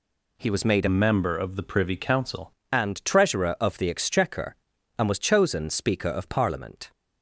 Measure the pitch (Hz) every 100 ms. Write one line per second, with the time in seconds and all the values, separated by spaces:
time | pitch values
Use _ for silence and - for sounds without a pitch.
0 | _ _ _ _ 117 98 113 104 95 95
1 | 107 104 90 82 92 95 90 101 92 92
2 | - 131 123 - 85 _ _ 127 104 95
3 | - 190 196 101 87 - 107 - 90 82
4 | - - 180 - - - _ _ _ -
5 | 107 98 - 214 185 85 78 - - 95
6 | 90 71 - - 113 69 57 50 - _
7 | _ _